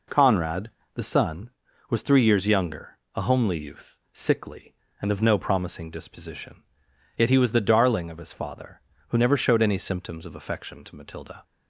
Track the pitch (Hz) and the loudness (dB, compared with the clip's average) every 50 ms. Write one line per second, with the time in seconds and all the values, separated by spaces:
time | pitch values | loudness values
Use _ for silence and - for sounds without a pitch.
0 | _ _ - 147 139 131 113 90 80 80 80 98 104 - _ _ _ _ _ - | _ _ 2 4 6 6 6 4 0 -2 -4 -6 -8 -10 _ _ _ _ _ -8
1 | 110 - - - 110 85 78 82 113 123 _ _ _ _ _ _ _ _ 123 110 | -8 0 0 2 2 2 -2 -8 -12 -14 _ _ _ _ _ _ _ _ -4 -4
2 | - - 139 135 120 110 104 95 95 104 104 98 90 82 - - - - _ _ | 2 4 4 6 6 6 4 4 2 2 2 2 0 -2 -6 -10 -14 -18 _ _
3 | _ _ _ 95 95 104 127 131 120 101 90 80 76 73 71 - - - _ _ | _ _ _ -4 0 0 2 2 2 0 0 -2 -6 -10 -14 -16 -20 -20 _ _
4 | _ _ _ - - - 135 - - - 76 - - - _ _ _ _ _ _ | _ _ _ -4 0 0 0 0 -2 -14 -14 -16 -18 -20 _ _ _ _ _ _
5 | - 101 104 92 110 113 107 98 - - 101 92 90 85 - - 82 80 78 80 | -2 -2 0 2 4 4 4 2 2 0 0 0 0 -4 -8 -8 -10 -10 -10 -12
6 | - - - - 82 82 78 - - - - - _ _ _ _ _ _ _ _ | -12 -12 -16 -12 -12 -12 -12 -12 -14 -16 -20 -20 _ _ _ _ _ _ _ _
7 | _ _ _ - 117 110 131 131 127 113 104 117 101 104 110 110 123 127 117 90 | _ _ _ -2 2 4 4 4 4 4 2 0 4 4 4 4 4 4 2 0
8 | 85 85 82 80 80 - - - 82 73 73 - - - - _ _ _ _ _ | -4 -6 -10 -12 -12 -14 -8 -8 -8 -8 -8 -12 -14 -18 -18 _ _ _ _ _
9 | _ _ - 117 120 123 139 127 - - 120 110 110 107 101 90 - - 95 90 | _ _ 0 0 2 2 2 2 4 2 4 4 4 2 2 -2 -2 -4 -4 -4
10 | - - 85 82 85 85 80 85 - - 85 - - - - 73 73 - - 73 | -4 -8 -10 -10 -10 -12 -12 -12 -8 -8 -8 -8 -8 -16 -16 -16 -18 -16 -16 -16
11 | 73 - - 78 73 - - - _ _ _ _ _ | -16 -12 -12 -12 -12 -12 -16 -18 _ _ _ _ _